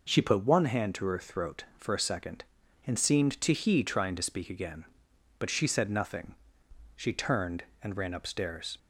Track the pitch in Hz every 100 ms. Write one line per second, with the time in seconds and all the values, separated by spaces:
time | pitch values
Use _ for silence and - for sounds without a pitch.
0 | - - - 101 110 170 151 120 104 92
1 | 95 90 - 95 82 - - _ - 98
2 | - 87 - 85 - _ _ _ - 117
3 | - 147 143 - - 151 - 180 104 110
4 | 95 87 - 95 87 90 87 80 - _
5 | _ _ _ _ 110 - 151 - 101 104
6 | 98 92 - - - _ _ - - -
7 | - - - 117 90 87 - _ 107 95
8 | 92 87 - - 90 80 - -